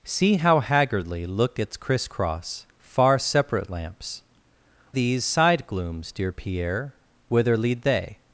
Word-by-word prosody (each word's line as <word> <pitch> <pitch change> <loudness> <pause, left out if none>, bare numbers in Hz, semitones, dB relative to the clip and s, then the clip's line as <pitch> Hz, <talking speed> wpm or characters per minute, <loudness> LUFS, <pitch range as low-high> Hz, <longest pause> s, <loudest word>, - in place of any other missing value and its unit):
See 200 +3 +3
how 170 -3 +5
haggardly 100 - 0
look 115 +8 -1
its 110 0 -4
criss 130 -4 -1
cross, 85 +1 -5 0.2
far 130 +1 +4
separate 140 -2 0
lamps. 85 -1 -9 0.7
These 125 -2 0
side 165 +4 +4
glooms, 85 -4 -7
dear 95 -2 -4
Pierre; 95 +9 -5 0.3
whither 120 -1 +3
lead 120 +1 -1
they?" 130 -5 -1
120 Hz, 130 wpm, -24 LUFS, 95-135 Hz, 0.7 s, how